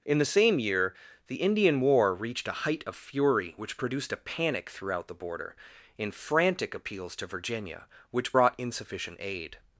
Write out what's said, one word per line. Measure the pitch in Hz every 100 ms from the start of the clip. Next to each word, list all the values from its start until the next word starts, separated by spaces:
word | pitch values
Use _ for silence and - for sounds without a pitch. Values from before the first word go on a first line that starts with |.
In | - 147
the |
same | 143 196 226 170
year | 107 95 92 - - - _
the | 127
Indian | 185 214 190 139
war | 131 135 101
reached | 90 113 123 110
a |
height | - 151 156 -
of |
fury | - - 135 143 113 87 -
which | 107 -
produced | 123 135 -
a | 101
panic | - - 165 120 -
throughout | - 95 90 -
the |
border, | 85 87 85 - - - - - -
in | 107
frantic | - - 151 180 175 107
appeals | 101 - 98 90 -
to | 92
Virginia, | 95 87 117 95 76 - - _
which | 120 120
brought | 131 123 -
insufficient | 123 - 107 95 - 87
aid. | 98 95 78 - _